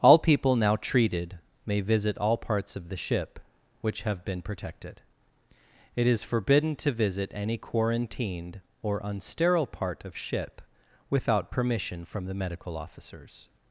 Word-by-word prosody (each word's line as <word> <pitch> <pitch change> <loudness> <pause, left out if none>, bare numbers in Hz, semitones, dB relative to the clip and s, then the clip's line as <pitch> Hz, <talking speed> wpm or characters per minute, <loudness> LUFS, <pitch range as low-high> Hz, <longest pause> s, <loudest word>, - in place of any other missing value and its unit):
All 145 - +12
people 145 -5 +4
now 105 -3 +4
treated 95 -7 +1 0.3
may 105 0 +1
visit 105 +1 +2
all 110 +2 +3
parts 100 -4 -2
of 85 -3 -8
the 95 - -6
ship - - -2 0.4
which 110 -2 -2
have 100 -5 -3
been 90 -2 -4
protected. 100 +1 -9 1.0
It 120 0 +3
is 120 -3 +4
forbidden 140 +7 +3
to 145 - +1
visit 100 -4 -1
any 105 +3 -2
quarantined 110 -6 -2 0.2
or 105 -2 -1
unsterile 145 - +1
part - - -5
of - - -10
ship - - -4 0.5
without 115 -7 +2
permission 115 -8 -1
from 90 +2 -6
the 95 - -5
medical 90 -3 -5
officers." 80 +1 -10
105 Hz, 145 wpm, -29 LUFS, 95-120 Hz, 1.0 s, All